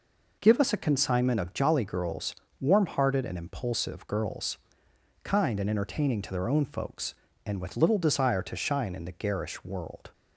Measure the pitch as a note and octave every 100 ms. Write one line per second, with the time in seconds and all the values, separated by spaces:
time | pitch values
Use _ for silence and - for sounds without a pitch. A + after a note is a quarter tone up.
0 | _ _ _ _ G3+ A#3+ C#4 F#3+ - C3+
1 | - B2 B2 A#2 F2 - C#3 D#3 G#2 F#2
2 | F2 E2 - - _ _ C3+ G3+ G3 -
3 | C3+ C3+ A#2 F2 E2+ - B2 A#2 - E2
4 | - G#2+ G#2 - - - _ _ _ _
5 | _ _ - G#3 D#3 G2+ G2+ G#2+ G2 -
6 | D3 A2 - F2+ G2 D3+ C#3+ - E2 -
7 | - - _ _ - G2+ E2 A#2 E3+ G#3+
8 | D#3+ - C3 G2 - - - C#3+ G#2+ F2
9 | F2 - G#2 F#2+ D2+ - - F#2+ E2+ -
10 | - _ _